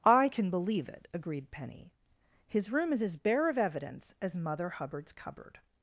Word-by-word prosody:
"I 255 +5 +10
can 230 -8 0
believe 180 - 0
it," - - -16
agreed 155 -5 -6
Penny. - - -12 0.6
"His 210 -1 0
room 305 +3 +2
is 240 -5 +1
as 185 -7 -1
bare 240 - +4
of 310 - -1
evidence 155 - -2
as 185 -2 -3
Mother 170 +1 -2
Hubbard's 145 -1 -7
cupboard." - - -14
185 Hz, 175 wpm, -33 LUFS, 155-230 Hz, 0.6 s, I